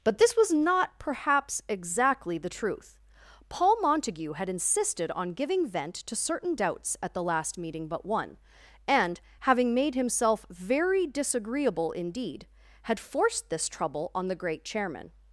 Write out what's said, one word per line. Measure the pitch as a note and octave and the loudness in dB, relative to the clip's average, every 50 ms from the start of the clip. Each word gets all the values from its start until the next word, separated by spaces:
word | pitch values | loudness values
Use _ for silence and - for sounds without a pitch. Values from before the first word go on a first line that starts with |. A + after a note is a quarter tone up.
| _ | _
But | A3 G#3 | 0 6
this | - A4 A#4 A#4 | 6 6 6 8
was | A4+ A4 - | 4 4 6
not | E4 D4+ D4+ E4+ F#4 F#4 F#4 - _ _ | 4 4 4 4 4 2 2 0 _ _
perhaps | - D4+ C4 - - D4 C#4+ C#4+ C#4 - - - - - | -6 -6 -4 -2 0 2 2 2 2 -2 -8 -8 -4 -6
exactly | G#3+ F#3 F3 E3+ E3+ A3+ B3 C4+ C4 - - F3+ E3+ | -6 -6 -4 -4 0 2 2 2 2 0 -2 -4 -4
the | E3 D3+ - | -4 -4 -6
truth. | - - - G3 - - - - - _ - - - - - - - - - _ | -6 -4 -4 -4 -4 -4 -10 -20 -20 _ -20 -20 -20 -20 -20 -20 -20 -20 -18 _
Paul | - - F4 F#4+ A#4 A#4 | -2 4 6 6 6 6
Montague | G4 D4 D4+ D#4+ - A#3 F3 D3+ D#3+ D3+ D3+ | 4 2 2 2 0 -4 -6 -6 -6 -6 -4
had | D3+ F#3+ F#3 | -4 -4 -4
insisted | F#3 F3 - - - G#4 G#4 - - - E3+ D#3 | -2 -2 0 0 2 2 0 -2 -2 -4 -4 -4
on | - F3 F3+ F3+ E3+ | -2 -4 -4 -4 -2
giving | - C#4 - F#4+ F#4+ E4+ | -4 -2 0 0 0 0
vent | A#3 F3 E3+ C#3+ D#3+ - | 0 -2 -4 -6 -6 -10
to | - - - A3+ | -12 -10 -6 -4
certain | - - - E4 - - F4+ E4 | -2 -2 -2 -2 -2 -2 -4 0
doubts | A3+ G3+ E3+ C#3+ - - - - - | 0 0 0 0 -2 -6 -8 -6 -6
at | - F3+ - | -6 -6 -4
the | F#3 F3 | -2 -2
last | F3 E3 D#3+ D#3+ - - F#3 | 0 0 0 -2 -4 -8 -8
meeting | E3+ D#3+ D3+ D#3+ D#3+ D3+ | -8 -8 -6 -6 -6 -6
but | E3 D#3 - | -6 -6 -4
one, | F3+ A3 G3 C3+ D#2+ - - _ - - - - - - - _ | -2 -2 -2 -2 -4 -10 -20 _ -20 -20 -20 -20 -20 -20 -10 _
and, | - C#4 C4 F#3+ F3 F3 - - - - - | 2 4 4 4 2 -2 -6 -10 -20 -20 -2
having | - C4+ B3+ A#3+ B3 A#3+ A#3 | 2 4 4 4 4 2 4
made | B3 C#4 D4+ B3 | 2 2 2 0
himself | B3+ B3+ A#3+ - - A#3+ A3 A3 G#3 - - | 0 0 0 0 2 4 2 2 2 -2 -16
very | F3 F3 F#3 F#3+ B3+ D4 E4+ F#4 F#4+ F#4+ F4+ | -16 -12 -2 0 2 2 4 4 4 2 2
disagreeable | D4+ - C#4 C#4 - - B3 G3+ A3 B3 C#4+ C#4+ B3 F3 E3 E3 D#3+ | 0 -2 -4 -2 0 -2 -2 -2 -2 -2 0 0 0 0 0 -2 -2
indeed, | - F3 F3 F3 F3 B3 B3+ F3+ C3+ - - _ _ - - - - - | -2 -4 -6 -4 -4 -4 -6 -6 -8 -10 -16 _ _ -20 -20 -20 -20 -12
had | - - A3+ - | -4 -4 -4 -4
forced | - - - C#4 G4 A#4 - - - _ | -4 -6 0 2 2 2 0 -2 -6 _
this | E3 D#3+ - | -6 -4 -4
trouble | - - - F3+ D3+ C3+ D3 D#3+ - - | -6 -4 -4 -4 -4 -2 -4 -6 -4 -4
on | F#3 F3+ F#3 | -4 -2 -2
the | F#3 | -4
great | E3 F3+ E3+ D#3+ - _ | -4 -4 -4 -4 -6 _
chairman. | - - G#3+ G3+ F3+ C#3+ F2 - E3+ - - - - | -6 -4 -4 -4 -4 -6 -10 -12 -16 -20 -20 -20 -20